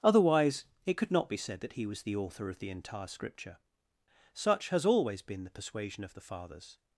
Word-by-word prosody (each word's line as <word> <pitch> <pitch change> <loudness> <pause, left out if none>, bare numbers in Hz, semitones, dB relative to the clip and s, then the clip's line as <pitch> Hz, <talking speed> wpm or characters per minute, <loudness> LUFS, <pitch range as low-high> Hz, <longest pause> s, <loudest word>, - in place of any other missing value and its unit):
Otherwise, 155 -10 +7 0.2
it 185 -1 +1
could 225 -3 -1
not 170 -3 +3
be 105 - -2
said 95 -1 -6
that - - -9
He 115 - -4
was 105 -1 -7
the 105 -2 -3
Author 100 0 -5
of 95 0 -9
the 100 - -7
entire 90 -1 -9
Scripture. - - -10 0.8
Such 210 -1 +2
has 180 0 +2
always 160 - +4
been 100 -1 -9
the 95 - -13
persuasion 100 0 -8
of 95 - -12
the 95 - -16
Fathers. 90 -3 -13
105 Hz, 205 wpm, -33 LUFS, -, 0.8 s, Otherwise